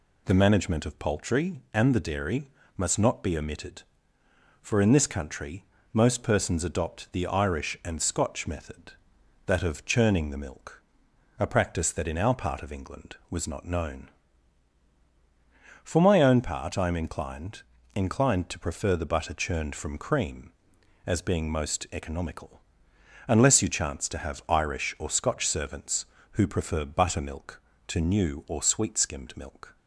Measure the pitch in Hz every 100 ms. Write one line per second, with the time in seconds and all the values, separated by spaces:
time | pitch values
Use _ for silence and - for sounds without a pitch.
0 | _ _ - 95 98 104 - 78 - -
1 | 78 73 - 123 175 151 _ 110 127 117
2 | 85 73 73 123 151 _ _ - 90 -
3 | 113 - 101 82 76 76 87 - _ _
4 | _ _ _ _ _ _ - 104 101 143
5 | - 101 78 - 76 92 _ _ _ 110
6 | 123 127 - 101 - 85 85 92 82 -
7 | - 92 87 95 101 80 - - 90 80
8 | - - 135 - - 76 - - - -
9 | _ _ _ _ - 90 90 73 - 123
10 | 110 92 76 69 69 - - - _ _
11 | _ _ _ - 101 120 98 - 82 -
12 | 80 78 110 131 82 67 73 71 69 71
13 | - - _ 85 - 69 87 87 80 65
14 | 67 _ _ _ _ _ _ _ _ _
15 | _ _ _ _ _ _ - - - 160
16 | 190 196 135 123 120 69 76 - 90 85
17 | 80 - 69 67 90 - - _ _ -
18 | 95 - 135 92 87 - 87 - 104 87
19 | 80 82 - - - 82 73 71 78 73
20 | - 151 80 64 62 _ _ _ _ _
21 | - 85 - 85 78 78 76 - - 80
22 | - 80 82 - - - _ _ _ _
23 | _ - - 113 135 - 92 - 78 71
24 | - 78 78 73 - 80 76 67 - -
25 | 76 - - - - 76 71 71 - -
26 | - _ _ - 98 - - 80 71 73
27 | 87 - 69 69 - - _ _ - -
28 | 80 104 85 71 - 76 - - 110 -
29 | - 69 65 - 69 _ - _